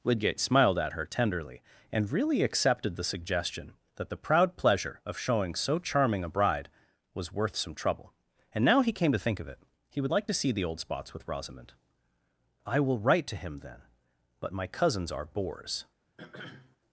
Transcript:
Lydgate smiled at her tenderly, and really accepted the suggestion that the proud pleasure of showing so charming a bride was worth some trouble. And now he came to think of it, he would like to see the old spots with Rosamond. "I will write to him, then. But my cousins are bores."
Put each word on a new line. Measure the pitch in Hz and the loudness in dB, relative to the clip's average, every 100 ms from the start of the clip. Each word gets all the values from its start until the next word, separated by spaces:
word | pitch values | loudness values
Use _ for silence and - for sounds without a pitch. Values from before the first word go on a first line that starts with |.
Lydgate | 120 120 101 - | 2 2 2 0
smiled | - 131 113 87 | 2 6 6 4
at | 78 | 0
her | 80 | -4
tenderly, | 78 - 117 90 71 62 _ - _ | -4 0 0 0 -6 -14 _ -20 _
and | 113 104 | -2 0
really | 151 302 269 | 0 0 2
accepted | 123 - 139 123 107 | 2 2 2 2 -2
the | 85 | -4
suggestion | 87 90 90 90 82 - 87 - _ - | -6 -6 -2 -2 -2 -8 -12 -18 _ -10
that | 92 | -8
the | 92 | -6
proud | - 160 180 | 2 4 4
pleasure | - 123 101 - - | 4 4 4 0 -8
of | - - | -10 -6
showing | - 113 90 | 0 0 0
so | 78 - 165 | -2 -2 -2
charming | - 143 131 101 | 0 2 4 2
a | 87 | 0
bride | 95 101 76 69 _ _ _ _ | 2 2 2 -6 _ _ _ _
was | - 90 | -8 -6
worth | 95 107 - | -2 -2 -2
some | 87 | -8
trouble. | 76 98 85 - _ _ _ _ | -4 -2 -4 -10 _ _ _ _
And | 110 | 2
now | 127 262 | 4 6
he | 233 | 4
came | 214 160 | 2 2
to | 113 | 2
think | 117 101 | 0 -2
of | 73 | -6
it, | - _ _ _ | -14 _ _ _
he | - | -4
would | 135 | 0
like | 180 208 | -2 -2
to | |
see | 190 143 | -2 0
the | 101 | 0
old | 87 82 | 0 -4
spots | - 69 - | -6 -6 -6
with | - - | -12 -6
Rosamond. | 71 69 65 62 _ _ _ _ _ _ _ _ _ - | -6 -6 -14 -18 _ _ _ _ _ _ _ _ _ -2
"I | 131 | 0
will | 135 123 | 2 2
write | 107 170 143 | 2 2 0
to | 95 | -8
him, | 87 71 | -8 -10
then. | 67 58 - _ _ _ _ _ | -12 -18 -20 _ _ _ _ _
But | 87 | -6
my | 95 92 | -4 -6
cousins | - 170 104 87 | 0 0 0 -4
are | 67 78 | -6 -6
bores." | 104 90 - - - - _ _ - - - - - - _ _ | -6 -6 -8 -10 -10 -12 _ _ -20 -18 -16 -16 -18 -20 _ _